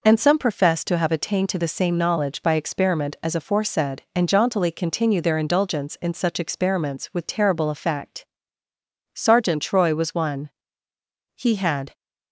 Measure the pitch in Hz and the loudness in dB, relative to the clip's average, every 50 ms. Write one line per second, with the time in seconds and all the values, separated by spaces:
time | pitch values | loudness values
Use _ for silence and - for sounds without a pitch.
0 | _ 214 226 220 - 285 302 302 - 240 - - 196 170 165 - - - 185 165 | _ 4 4 6 4 2 2 4 0 -2 0 2 2 2 2 0 -2 -2 0 0
1 | 165 151 160 151 - - 208 190 190 - - 170 165 160 - - 185 175 175 170 | 2 0 0 -2 -2 -2 0 0 0 -2 -2 -2 -4 -4 -2 -2 0 0 0 0
2 | 170 175 175 165 147 143 135 - _ 170 160 160 151 - - - 185 190 175 156 | 0 0 0 0 -2 -4 -6 -2 _ 0 0 0 -2 -4 -2 0 0 0 0 0
3 | 147 143 - _ - 165 160 165 - - 202 208 214 - - 175 147 139 135 131 | -2 -4 -6 _ -6 -4 -4 -4 -2 0 -2 -2 0 0 -2 -2 -2 -2 -4 -8
4 | _ _ _ 180 175 165 196 196 226 240 - 214 180 170 - - 180 170 - - | _ _ _ 0 2 4 4 2 2 2 0 0 0 0 -2 -2 -4 -4 -2 0
5 | 226 226 214 180 160 170 160 156 156 151 175 185 202 185 - 151 139 147 - _ | 0 2 2 2 2 0 0 0 0 0 0 0 0 0 -2 -4 -4 -6 -8 _
6 | - 170 170 - - 175 _ - 165 - - _ 185 190 190 180 156 143 135 135 | -4 -6 -4 -2 -4 -2 _ -4 -6 -6 -4 _ 0 0 0 0 -2 -2 -4 -8
7 | - - - 175 - - - - 208 202 175 160 156 151 151 - - 170 151 143 | -10 -6 -6 -6 -6 -4 -2 2 2 2 2 2 0 -2 -2 -2 -2 -2 -2 -2
8 | - _ _ - - _ _ _ _ _ _ _ _ _ _ _ _ _ _ _ | -6 _ _ -20 -20 _ _ _ _ _ _ _ _ _ _ _ _ _ _ _
9 | _ _ _ - - - 226 240 226 190 160 151 - - - 190 180 165 156 156 | _ _ _ -4 2 4 4 4 4 0 -2 -2 -2 0 2 2 2 2 2 0
10 | 165 - _ 170 160 151 143 139 147 143 _ _ _ _ _ _ _ _ _ _ | -2 -2 _ -2 -2 -2 -4 -6 -8 -10 _ _ _ _ _ _ _ _ _ _
11 | _ _ _ _ _ _ _ - - 240 220 190 196 170 147 139 135 - - _ | _ _ _ _ _ _ _ -2 0 0 0 2 0 -2 -2 -2 -6 -10 -14 _
12 | _ _ _ _ _ _ | _ _ _ _ _ _